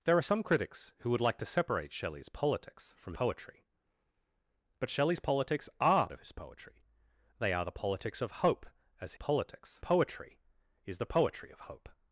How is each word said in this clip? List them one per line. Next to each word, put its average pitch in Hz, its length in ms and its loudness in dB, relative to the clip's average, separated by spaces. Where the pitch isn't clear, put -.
There 170 140 6
are 160 100 2
some 214 140 4
critics - 580 -2
who 120 120 -2
would 117 100 2
like 120 160 2
to - 80 -6
separate 92 480 0
Shelley's 76 360 -6
politics - 680 -4
from - 160 -12
poetry. - 500 -4
But 127 100 -2
Shelley's 156 300 2
politics 139 480 0
are 156 340 4
of - 80 -12
his - 120 -16
poetry. - 500 -14
They 101 160 2
are 90 100 0
the 90 80 -4
politics - 480 -4
of - 240 -4
hope - 220 2
as - 160 -10
politics - 680 -4
poetry - 600 0
is 92 140 -8
the 117 80 -2
poetry 123 440 0
of - 100 -20
hope. - 280 -14